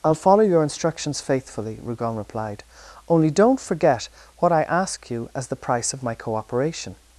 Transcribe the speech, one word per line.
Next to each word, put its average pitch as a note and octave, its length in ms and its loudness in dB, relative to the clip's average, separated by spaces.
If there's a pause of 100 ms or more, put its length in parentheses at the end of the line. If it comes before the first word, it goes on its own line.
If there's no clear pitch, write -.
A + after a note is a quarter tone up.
"I'll D#3 120 4
follow G3+ 300 6
your E3+ 180 4
instructions D3+ 580 -4
faithfully," A2 600 -4
Rougon A#2 340 -6
replied. G#2+ 480 -8 (440)
"Only D#3+ 220 4
don't A3 300 4
forget D#3 480 0 (300)
what F3 140 2
I D#3 100 4
ask - 480 -4
you A#2 260 -6
as C3 120 -8
the C3+ 80 -6
price A#2+ 360 -4
of C3 100 -10
my A#2 120 -4
cooperation." A#2 840 -6 (220)